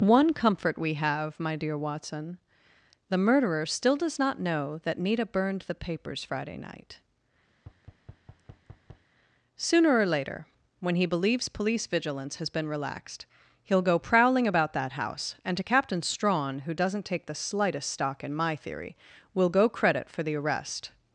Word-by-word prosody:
One 250 +10 +7
comfort 190 - +1
we 155 -1 -1
have, 150 0 -2
'my 160 -1 -2
dear 155 -1 -4
Watson': 150 +3 -7 0.7
the 185 -1 +1
murderer 195 - +3
still 255 - +3
does 315 0 -3
not 270 -1 0
know 155 -3 -3
that 165 0 -3
Nita 220 +6 0
burned 190 0 -2
the 175 - -5
papers 165 -3 -7
Friday - - -7
night. - - -15 2.5
Sooner 330 -7 +5
or 215 - +5
later, 155 -1 -2 0.3
when 180 -1 -1
he 180 +1 +3
believes 195 +8 +1
police 215 +1 -2
vigilance 145 -4 -3
has 160 -3 -4
been 160 -1 -3
relaxed, 145 -2 -7 0.4
he'll 190 -1 +3
go 180 -2 +4
prowling 240 +6 +5
about 160 -6 +2
that 135 -2 -2
house, 145 - -5
and 185 0 -2
to 190 - -3
Captain 230 - +2
Strawn, 145 -11 0
who 165 +4 -6
doesn't 190 +4 -1
take 175 -2 -5
the 150 - -8
slightest 190 -3 -1
stock 135 0 -3
in 145 - -7
my 160 +1 0
theory, 145 - -10 0.4
will 185 -1 +3
go 195 +5 +6
credit - - +1
for 165 - -6
the 155 -1 -3
arrest... 150 +1 -3
175 Hz, 160 wpm, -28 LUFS, 155-210 Hz, 2.5 s, One